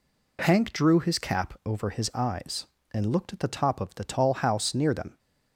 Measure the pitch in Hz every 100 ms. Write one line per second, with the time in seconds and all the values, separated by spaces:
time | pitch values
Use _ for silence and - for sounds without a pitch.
0 | _ _ _ - - 196 226 - 151 165
1 | 170 - - 95 92 - 107 107 104 -
2 | 107 - 123 87 - - - _ _ 110
3 | 104 165 - - 135 - 139 - 92 -
4 | 101 - 131 131 127 107 - 120 151 117
5 | - _ _ _ _